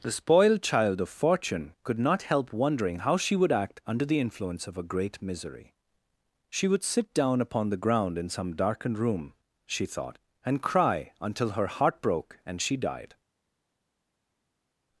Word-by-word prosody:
The 115 - -5
spoiled 195 - +6
child 100 -4 +2
of 90 - -2
fortune 150 - 0
could 120 -2 -3
not 150 +11 +2
help 140 -5 0
wondering 115 -7 0
how 155 - +2
she 200 - +1
would 185 -2 +4
act 100 0 -1
under 115 +5 -1
the 150 +1 +2
influence 95 - -4
of 100 - -12
a 90 - -6
great 95 +3 -4
misery. 95 -4 -10 0.7
She 195 - 0
would 195 0 +2
sit 225 +4 0
down 130 -4 +3
upon 115 -3 -1
the 100 - -1
ground 100 -3 +1
in 85 +1 -4
some 90 -1 -5
darkened 110 +5 -1
room, 95 -11 -2 0.3
she - - -2
thought, 65 - -8 0.3
and 135 +1 -1
cry - - +2
until 105 +3 -2
her - - -1
heart - - +1
broke - - -2
and 90 -1 -8
she 135 - +1
died. - - -6
115 Hz, 170 wpm, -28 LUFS, 95-145 Hz, 0.7 s, spoiled